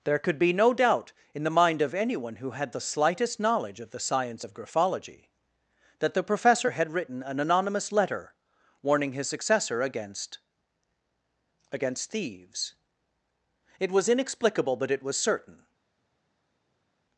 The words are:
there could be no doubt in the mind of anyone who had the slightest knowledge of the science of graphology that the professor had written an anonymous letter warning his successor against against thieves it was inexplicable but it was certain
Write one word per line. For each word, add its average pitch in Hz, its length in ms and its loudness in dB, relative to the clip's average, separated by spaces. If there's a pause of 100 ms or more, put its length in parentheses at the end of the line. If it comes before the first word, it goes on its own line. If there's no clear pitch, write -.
there 147 160 2
could 156 200 -2
be 175 140 4
no 220 200 4
doubt 214 380 2 (220)
in 151 100 -6
the 156 60 0
mind 165 320 4
of 143 120 2
anyone 165 440 -2
who 127 140 -6
had 131 200 -6
the 123 100 -6
slightest 175 580 0
knowledge 202 400 -2
of 117 120 -12
the 120 80 -12
science 123 460 -2
of 101 100 -12
graphology 120 720 -2 (760)
that 151 140 0
the 185 100 2
professor 214 480 2
had 156 220 -2
written 131 300 -4
an 135 160 -4
anonymous 185 520 0
letter 139 420 0 (480)
warning 143 320 2
his 135 160 -6
successor 147 540 0
against 113 560 -6 (1300)
against 131 420 -4
thieves 104 640 -8 (1040)
it 185 140 -2
was 190 160 2
inexplicable 220 720 2
but 131 140 -2
it 131 120 -2
was 135 140 -4
certain - 500 -4 (1500)